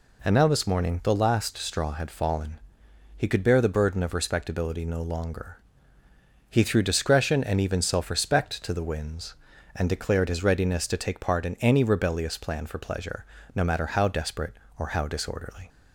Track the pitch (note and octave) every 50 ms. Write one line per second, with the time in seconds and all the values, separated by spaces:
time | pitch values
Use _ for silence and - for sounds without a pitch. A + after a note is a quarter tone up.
0 | _ _ _ _ - F#2+ G2 B2+ D#3 D#3 D3+ - - G2+ F#2 F2+ F2 E2+ F2 F2
1 | - G#2+ G#2+ G2 A2 A2+ A#2+ G#2+ - - - - - - - - D#2+ D2+ D2+ D#2
2 | E2 D2+ - - D#2+ D#2+ D#2+ D#2 D2+ D2+ D#2+ - - - _ _ - - - -
3 | - - - - - G2 - G2+ F#2 A#2+ B2 B2+ A#2+ G#2+ F#2+ G#2+ G2+ G2 F#2 F#2
4 | F2+ E2 - F2 - - - F2 - - D#2+ E2 E2+ E2 D#2+ E2+ E2 E2 E2 E2
5 | E2 E2+ E2+ E2 E2 E2 D#2 - - F2+ F2+ _ _ _ _ _ _ _ _ -
6 | _ - _ _ _ _ _ _ _ _ - A#2 G#2+ - - A2+ G2 F#2+ F2+ -
7 | - - C#3 C#3 B2+ - D#3 C#3 - G#2 G2+ G2 G2 F#2 F#2+ F2+ F2 - - F2
8 | E2+ - F2 - - - C#3+ D3 - - - - - - F2 F2 E2 D#2+ D#2 D2+
9 | D2+ D2+ D#2 E2 - - - - - - - - - - - - F#2+ E2+ F#2+ -
10 | - - G#2 F#2+ F#2 E2+ F2 E2+ F#2+ G2+ F#2 F2+ F#2+ F2+ F2+ E2+ - - - F2+
11 | - - F2+ - - - F2+ F2 E2+ F2 F2+ - - A#2 C3 C#3 C3 A2 G#2+ F2
12 | G2 F2 E2 E2+ E2 D#2 - - - - D#2+ D#2 D#2 - - - - - - -
13 | F2 - - - - - - - - - - G2 F2+ E2+ E2 D#2+ E2 D#2 - G2+
14 | G2+ G2 - D#2+ D#2 - - - D#2 - - - - - - - D#2+ - - F2+
15 | D2+ D2 D2 D2 - - - - - - - - F2+ - _ - - -